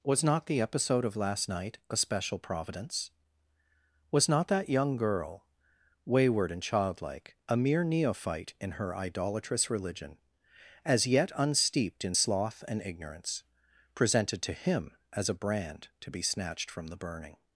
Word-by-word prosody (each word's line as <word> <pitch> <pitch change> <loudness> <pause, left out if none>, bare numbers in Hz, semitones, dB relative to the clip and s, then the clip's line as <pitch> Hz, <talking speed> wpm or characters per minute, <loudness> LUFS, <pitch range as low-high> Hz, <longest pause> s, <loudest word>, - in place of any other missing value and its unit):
Was 140 +1 +4
not 155 +1 +3
the 150 -5 +1
episode 125 +2 +2
of 110 -2 -3
last 100 -1 -1
night 95 +2 -6
a - - -3
special - - +1
providence? 80 -2 -5 1.0
Was 145 - +6
not 155 +2 +3
that 195 -4 +1
young 135 0 +2
girl, 105 -6 -2 0.6
wayward 120 -8 +4
and 90 +1 -8
childlike, 95 -4 -2
a 120 - +3
mere 145 +7 +3
neophyte 160 -2 -1
in 100 -1 -5
her 95 -5 -5
idolatrous 100 +6 -1
religion, 95 -7 -6 0.7
as - - +5
yet 135 +8 +4
unsteeped 140 - +3
in 90 -1 -1
sloth 105 +3 +2
and 110 -2 -4
ignorance, 85 -3 -7 0.5
presented - - +3
to - - -1
him - - -2 0.2
as - - 0
a - - -6
brand 105 -1 -4
to - - -12
be - - -8
snatched - - -1
from 85 -2 -10
the 85 - -12
burning? 80 -4 -11
110 Hz, 150 wpm, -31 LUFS, 95-135 Hz, 1.0 s, Was